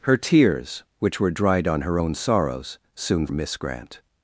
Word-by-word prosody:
Her 130 -1 +5
tears, 140 - +3
which - - -2
were 95 - +2
dried 95 0 +1
on 80 -3 0
her 85 +1 -2
own 80 -2 -1
sorrows - - -2 0.2
soon 80 -2 -1
Miss 75 +1 -4
Grant. 65 -2 -10
85 Hz, 170 wpm, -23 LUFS, 75-95 Hz, 0.2 s, Her